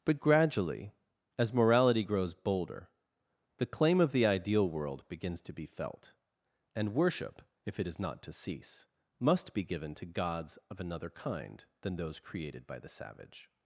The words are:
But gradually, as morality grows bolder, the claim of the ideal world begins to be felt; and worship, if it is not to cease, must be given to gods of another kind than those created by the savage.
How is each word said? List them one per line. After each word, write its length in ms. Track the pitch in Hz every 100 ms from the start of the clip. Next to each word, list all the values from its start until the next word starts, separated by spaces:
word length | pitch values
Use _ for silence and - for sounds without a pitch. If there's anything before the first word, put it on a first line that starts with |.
But 160 | - 147
gradually, 720 | 151 151 160 - 85 62 104 _ _ _ _ -
as 160 | 113
morality 500 | 123 113 117 127 113
grows 300 | 95 104 90
bolder, 560 | 85 104 95 85 - 90 _ _ _ _ _ _ _
the 100 | 127
claim 340 | - 156 180
of 100 | 160
the 140 | 131
ideal 420 | 110 98 90 107 92
world 400 | 78 73 69 _
begins 340 | 85 90 85
to 120 | -
be 140 | 80 78
felt; 480 | - 78 - - _ _ _ _ _ _
and 220 | 113 107
worship, 480 | 113 175 - 52 - _ _
if 140 | - -
it 60 |
is 140 | 90 82
not 240 | 92 58
to 100 | -
cease, 540 | - - 78 - - - _ _ _
must 340 | 127 180 -
be 80 | 107
given 320 | 90 85 78
to 120 | 76 90
gods 500 | 85 87 82 78 - _
of 80 | 95
another 320 | 87 82 87
kind 540 | - 143 78 52 53 _ _
than 140 | 98
those 240 | 87 80 73
created 460 | - 95 76 67
by 140 | 64 62
the 100 | -
savage. 600 | - 53 52 - - - _